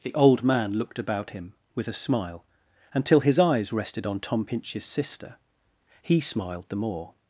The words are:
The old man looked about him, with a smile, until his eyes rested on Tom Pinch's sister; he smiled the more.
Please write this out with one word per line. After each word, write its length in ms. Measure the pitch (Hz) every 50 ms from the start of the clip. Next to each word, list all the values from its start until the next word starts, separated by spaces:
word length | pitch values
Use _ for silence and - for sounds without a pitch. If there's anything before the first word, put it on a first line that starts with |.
| _
The 100 | 127 -
old 300 | 151 139 139 127 117 117
man 300 | 131 131 123 110 104 101
looked 260 | 107 113 - - 117
about 300 | 104 107 107 101 104 -
him, 240 | - 98 87 92 - _ _ _ _
with 120 | 120 107
a 60 | 120 107
smile, 500 | - - - 131 113 92 87 85 85 _ _ _ _ _ _ _ _ _ _ -
until 280 | 139 139 - 165 147
his 180 | 127 143 131 151
eyes 340 | 180 170 143 117 104 - 117
rested 340 | 107 98 - - 113 104
on 120 | 104 98 98
Tom 260 | - - - 113
Pinch's 420 | 107 - 123 117 - - - 107 -
sister; 520 | - - - 139 - - - - 123 - _ _ _ _ _ _ _ _ _ _ _ _ _
he 180 | _ - 170 165
smiled 460 | 143 - - 110 95 90 90 87 87 _
the 80 | -
more. 380 | 101 113 110 95 82 82 85 _ _ _